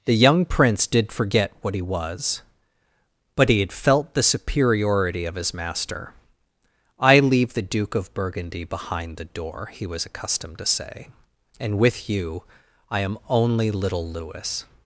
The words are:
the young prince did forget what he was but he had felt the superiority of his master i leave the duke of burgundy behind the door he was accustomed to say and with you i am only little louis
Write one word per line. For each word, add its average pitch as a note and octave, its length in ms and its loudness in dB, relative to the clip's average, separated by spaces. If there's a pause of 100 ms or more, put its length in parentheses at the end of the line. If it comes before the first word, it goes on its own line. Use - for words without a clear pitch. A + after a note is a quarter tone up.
the A#2+ 100 4
young C#3+ 300 6
prince A#2+ 420 2
did A#2 240 2
forget G#2 500 0
what G2+ 140 -4
he F#2+ 60 -2
was F2+ 600 -6 (920)
but C3 140 4
he A2 100 6
had F#2+ 120 0
felt C#3+ 420 2
the C3 100 0
superiority G#2 1000 0
of E2+ 100 -6
his F2 180 -4
master - 600 -8 (880)
i C3+ 200 8
leave C3 340 4
the A#2 80 -2
duke G#2 340 -4
of G2+ 180 -4
burgundy F2 500 -6
behind E2+ 540 -8
the D#2+ 80 -12
door E2 480 -10
he - 120 -8
was E2 200 -6
accustomed - 520 -8
to F#2 80 -12
say - 440 -6 (500)
and G#2 180 -2
with A#2 320 2
you F2+ 340 -4 (460)
i G#2 120 -2
am G2+ 160 -2 (120)
only A#2 420 2
little F#2 400 -4
louis - 540 -10 (200)